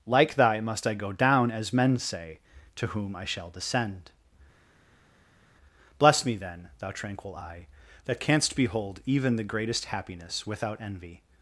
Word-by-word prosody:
Like 130 +6 +5
thy 110 -1 +5
must 110 -1 -3
I 115 - 0
go 100 -1 -7
down, 125 +3 +4
as 110 -1 -6
men 125 0 +4
say, 80 -8 -7 0.4
to - - -3
whom 100 -2 -6
I - - -10
shall 85 - -5
descend. 95 -1 -4 1.9
Bless 150 +1 +8
me 120 -4 -1
then, 90 -3 -12
thou - - -7
tranquil 100 -2 -10
eye, 85 -2 -14 0.4
that - - -3
canst 150 0 +3
behold 110 -7 -1
even 130 -2 +2
the 110 - -3
greatest 110 +2 -2
happiness 95 -3 -7
without 105 +1 -6
envy! 90 -4 -12
110 Hz, 150 wpm, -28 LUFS, 95-120 Hz, 1.9 s, Bless